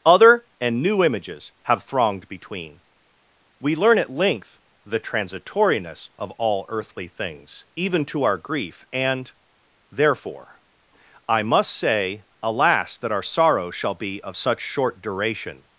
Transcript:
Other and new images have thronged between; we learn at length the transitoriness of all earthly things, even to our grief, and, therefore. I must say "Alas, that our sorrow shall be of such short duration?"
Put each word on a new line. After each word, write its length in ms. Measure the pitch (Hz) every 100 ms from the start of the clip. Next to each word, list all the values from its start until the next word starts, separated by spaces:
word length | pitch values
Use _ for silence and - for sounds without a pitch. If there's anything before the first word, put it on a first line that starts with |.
Other 420 | 160 185 226 240 _ _
and 220 | 123 117
new 220 | 170 208
images 480 | 170 107 90 76 - _
have 200 | - 113
thronged 440 | - 135 113 98 -
between; 540 | 95 - 98 80 73 _ _ _ _ _ _ _ _
we 160 | 139
learn 240 | 156 214 220
at 100 | 151
length 500 | 131 190 117 - _ _ _
the 160 | 104 110
transitoriness 1080 | - 113 92 95 - 202 208 123 85 76 - -
of 140 | 98
all 340 | - 113 101 -
earthly 380 | 110 104 - 87
things, 580 | - 95 73 71 - -
even 300 | - 185 170
to 180 | 143 151
our 140 | 123 95
grief, 480 | - 151 90 - -
and, 400 | 131 131 131 127 _ _ _ _ _ _
therefore. 680 | 104 147 127 92 67 - - _ _ _ _ _ - -
I 140 | 113
must 320 | 107 160 208
say 480 | - 156 110 92 104 _ _
"Alas, 560 | 113 113 165 131 90 -
that 140 | 117
our 100 | 104
sorrow 480 | - - 160 117 87
shall 240 | - 107
be 260 | 95 101 98
of 140 | 98 90
such 260 | 131 117
short 400 | - - 127 95
duration?" 600 | 104 95 110 110 - 67 _